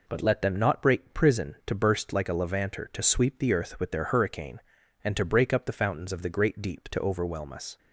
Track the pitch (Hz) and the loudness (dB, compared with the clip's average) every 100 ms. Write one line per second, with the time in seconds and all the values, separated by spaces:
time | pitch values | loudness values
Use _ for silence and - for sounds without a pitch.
0 | _ 90 101 104 95 92 117 - 139 123 | _ 0 0 2 0 2 2 4 2 2
1 | _ - 156 117 71 - - 101 107 104 | _ 4 4 4 -4 -8 -6 2 2 2
2 | - 98 95 85 87 95 98 - - - | 0 -2 0 -2 0 -2 -4 -6 -10 -2
3 | - - 123 _ 127 87 - - - 82 | 0 2 2 _ 0 0 -2 -6 -4 -4
4 | 78 123 101 - 71 60 _ _ _ _ | 0 0 0 -4 -12 -14 _ _ _ _
5 | 107 101 90 113 127 127 - - 101 78 | -4 -2 2 2 4 0 -2 -2 -2 -2
6 | 92 90 87 92 107 - 101 - - - | -6 -6 -4 0 0 0 -8 -8 -6 -2
7 | 98 90 87 80 73 64 - - _ | -2 -2 -4 -4 -8 -12 -14 -16 _